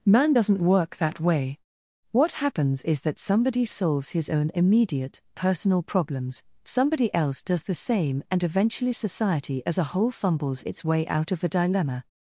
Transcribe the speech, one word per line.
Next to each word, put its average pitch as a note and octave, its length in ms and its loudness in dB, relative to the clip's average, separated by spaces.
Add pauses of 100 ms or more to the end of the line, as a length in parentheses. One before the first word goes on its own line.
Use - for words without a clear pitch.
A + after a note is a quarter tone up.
Man C4+ 280 6
doesn't G#3 300 2
work F3 380 2
that D#3+ 200 -2
way. D3 400 0 (540)
What C#4+ 200 2
happens C#3+ 500 0
is D#3 200 -2
that - 160 -2
somebody A#3+ 460 0
solves D3+ 460 -2
his D#3+ 200 -2
own D3+ 260 0
immediate, F3+ 680 2 (140)
personal F#3 480 0
problems, C3+ 600 -4 (200)
somebody C4 500 0
else D3 300 0
does F3+ 200 -2
the F3+ 120 -2
same, D3 560 0
and F3+ 120 0
eventually G#3+ 500 0
society E3+ 760 -2
as E3+ 120 0
a F3 60 2
whole G3+ 280 0
fumbles D3 500 -2
its - 220 -6
way D#3+ 240 0
out D#3 240 -2
of F3 80 -2
the F3 80 -2
dilemma." F3 560 0 (200)